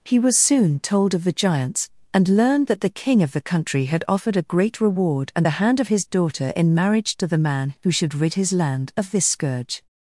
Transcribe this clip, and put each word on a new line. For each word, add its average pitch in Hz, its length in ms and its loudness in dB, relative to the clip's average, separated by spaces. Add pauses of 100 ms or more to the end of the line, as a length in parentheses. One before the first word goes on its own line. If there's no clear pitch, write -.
He 247 140 0
was 240 200 4
soon 185 420 2
told 196 340 0
of 170 100 -2
the 180 80 0
giants, 147 580 -2 (220)
and 196 260 4
learned 269 300 2
that 202 140 -2
the 190 80 -2
King 247 320 2
of 143 120 0
the 147 80 -4
country 151 440 -2
had 160 220 -2
offered 196 280 -2
a 185 60 2
great 185 400 -2
reward 180 540 0
and 170 100 2
the 151 160 0
hand 240 200 2
of 254 100 -2
his 208 160 0
daughter 156 500 -2
in 165 200 2
marriage 208 420 0
to 185 100 -4
the 160 120 0
man 139 440 -2
who 185 80 0
should 151 240 -2
rid 156 180 0
his 190 200 -2
land 135 440 -2
of 196 140 -4
this 196 140 0
scourge. - 580 -4 (200)